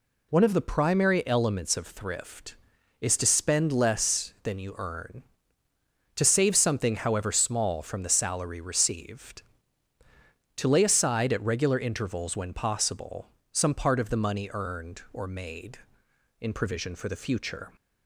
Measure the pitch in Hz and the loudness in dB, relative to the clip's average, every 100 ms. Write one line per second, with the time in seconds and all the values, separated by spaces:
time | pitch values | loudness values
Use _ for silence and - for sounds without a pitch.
0 | _ _ _ 156 220 180 - - 151 190 | _ _ _ 4 6 4 0 0 2 4
1 | 190 185 - 120 113 98 80 - 87 - | 4 2 2 2 2 0 -2 -4 -4 -8
2 | 95 85 - - - - _ _ _ _ | -6 -6 -8 -18 -18 -20 _ _ _ _
3 | 120 - 131 - - 151 156 127 120 110 | 0 2 4 2 2 2 2 4 4 4
4 | - - - _ - 98 95 - 92 85 | 0 -2 -4 _ -6 -6 -8 -8 -6 -6
5 | - 123 - _ _ _ _ _ _ _ | -10 -16 -20 _ _ _ _ _ _ _
6 | _ - 147 - 196 190 - 123 120 107 | _ 0 4 6 4 4 2 2 0 0
7 | 117 107 104 - - 117 104 82 - 101 | 0 0 2 0 0 0 0 -2 -6 -8
8 | 87 - 98 90 87 85 85 - - 87 | 0 0 0 -4 -6 -8 -4 0 0 0
9 | - 107 - - _ _ _ _ _ _ | -12 -18 -18 -20 _ _ _ _ _ _
10 | - - _ _ _ - 135 147 202 - | -20 -20 _ _ _ -2 2 4 6 4
11 | 151 117 127 110 107 120 143 127 123 110 | 4 2 2 0 0 2 2 2 0 -2
12 | 98 87 85 107 90 - 110 104 - 104 | -4 -4 -4 -4 -6 -4 -4 0 -2 -2
13 | - 87 - _ _ - 156 143 - 123 | -10 -12 -14 _ _ 0 0 2 2 2
14 | 110 117 104 101 101 104 92 87 82 - | 2 0 0 -2 -4 -6 -6 -8 -10 -14
15 | - - 95 92 87 80 107 - - _ | -14 -10 -8 -8 -10 -12 -14 -18 -20 _
16 | _ _ _ _ 113 104 110 87 90 87 | _ _ _ _ -6 -2 -4 -2 -6 -6
17 | 104 87 - 120 - 76 - _ _ _ | -6 -6 -2 -2 -2 -10 -14 _ _ _